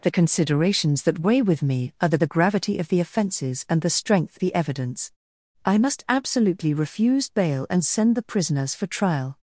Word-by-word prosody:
The 175 Hz, -, +3 dB
considerations 165 Hz, -3 st, +2 dB
that 165 Hz, 0 st, 0 dB
weigh 225 Hz, +10 st, +3 dB
with 175 Hz, -, +1 dB
me 130 Hz, -3 st, -2 dB
are 175 Hz, -, +3 dB
the 165 Hz, 0 st, +2 dB
the 165 Hz, -, +1 dB
gravity 190 Hz, +6 st, 0 dB
of 175 Hz, -, -3 dB
the 180 Hz, +1 st, +1 dB
offences 175 Hz, -, -3 dB
and 165 Hz, -1 st, +1 dB
the 175 Hz, -, 0 dB
strength 190 Hz, 0 st, +1 dB
the 185 Hz, -1 st, -2 dB
evidence. 135 Hz, -7 st, -4 dB, 0.5 s
I 195 Hz, +3 st, +3 dB
must 275 Hz, +5 st, 0 dB
absolutely 225 Hz, -, +1 dB
refuse 225 Hz, -, 0 dB
bail 150 Hz, -10 st, -1 dB
and 180 Hz, -2 st, +1 dB
send 225 Hz, +9 st, +3 dB
the 245 Hz, -, -3 dB
prisoners 150 Hz, -11 st, -2 dB
for 200 Hz, -, -5 dB
trial." 145 Hz, -9 st, -2 dB
175 Hz, 180 wpm, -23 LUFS, 150-205 Hz, 0.5 s, The